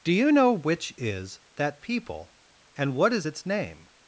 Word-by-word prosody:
Do 165 - +1
you 245 - +5
know 265 -4 +7
which 165 -6 -2
is 95 -5 -7 0.2
that 145 0 -2
people 180 - -7 0.4
and 140 -2 -2
what 200 - +4
is 205 -10 -1
its 155 +2 -7
name?" 200 +2 -5
160 Hz, 175 wpm, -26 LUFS, 140-220 Hz, 0.4 s, know